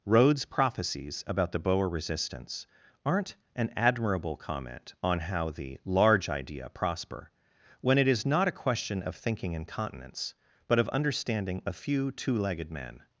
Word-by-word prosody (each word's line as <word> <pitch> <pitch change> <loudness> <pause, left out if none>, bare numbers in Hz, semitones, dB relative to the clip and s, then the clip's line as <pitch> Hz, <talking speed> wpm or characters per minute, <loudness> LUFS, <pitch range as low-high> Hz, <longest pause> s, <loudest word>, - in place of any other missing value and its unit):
Rhodes' 125 +7 +7
prophecies 90 - -1
about 90 -2 0
the 85 - -1
Boer 95 +3 +2
resistance 80 -2 -4 0.4
aren't 195 +1 +1 0.2
an 115 -2 -1
admirable 105 -9 +2
comment 65 -4 -8
on 90 -1 +2
how 85 -1 -2
the 65 -2 -10
"large 95 +1 +6
idea" 70 -2 -5
prosper - - -4 0.5
when 130 +2 +5
it 135 - +6
is 125 -5 +4
not 155 +8 +4
a - - +3
question 105 - -1
of 90 - -5
thinking 105 -7 -3
in 80 -1 -6
continents 70 -10 -6 0.3
but 120 0 +5
of 120 - +3
understanding 110 -9 -1
a 100 - -1
few 135 +5 -1
two 130 -1 -1
legged 90 -7 -2
men. - - -9
95 Hz, 155 wpm, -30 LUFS, 80-120 Hz, 0.5 s, Rhodes